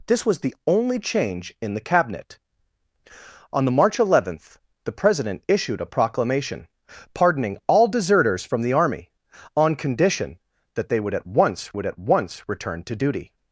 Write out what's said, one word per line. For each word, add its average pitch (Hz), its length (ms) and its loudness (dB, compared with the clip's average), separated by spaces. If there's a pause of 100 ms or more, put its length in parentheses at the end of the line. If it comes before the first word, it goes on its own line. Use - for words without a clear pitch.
This 233 180 0
was 208 140 0
the - 160 -4 (100)
only 240 320 2
change 101 640 -4
in 104 140 -4
the 107 120 -8
Cabinet. 139 520 -2 (1120)
On 135 120 0
the 131 60 2
March 160 280 2
eleventh, 127 580 0 (260)
the 113 80 -4
President 127 560 0
issued 156 320 0
a 87 60 -6
proclamation, 123 840 -2 (460)
pardoning 135 540 0
all 214 200 6
deserters 180 560 2
from 117 200 -4
the 123 100 0
army, 131 380 -2 (440)
on 156 200 4
condition 135 640 -2 (340)
that - 160 -6
they 117 100 2
would 101 140 -2
at 92 140 -6
once 113 440 0
would 101 140 -6
at 90 140 -6
once 110 500 -2
return 90 360 -8
to 120 100 -8
duty. 107 380 -4 (180)